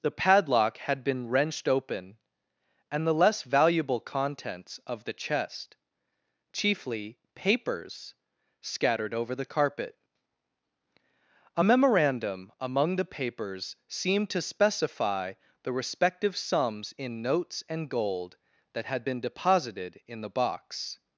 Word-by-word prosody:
The 150 - 0
padlock 135 - +5
had 135 -2 -2
been 130 -3 -1
wrenched 145 +5 +1
open, 115 -7 -1 0.7
and 150 +2 -2
the 165 - +4
less 185 +7 +5
valuable 140 -1 +4
contents 135 -9 -5
of - - -6
the - - -5
chest, - - -4 0.7
chiefly 120 - -1 0.2
papers, 225 +5 -1 0.5
scattered 110 +1 0
over 120 +2 -2
the 135 +1 -5
carpet. 155 - -1 1.6
A 170 - +4
memorandum 150 - +4
among 140 +7 +1
the 185 0 0
papers 100 -8 -6
seemed 200 +2 +1
to 180 - 0
specify 155 - +1 0.3
the 130 - -3
respective 180 - 0
sums 105 - -1
in 120 -4 -7
notes 150 +8 -1
and 160 -1 -5
gold 90 -7 -3 0.4
that 115 - -4
had 130 -3 -4
been 130 -3 -3
deposited 125 - 0
in 115 -2 -11
the 105 - -7
box. 125 -1 -3
135 Hz, 120 wpm, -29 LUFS, 115-175 Hz, 1.6 s, padlock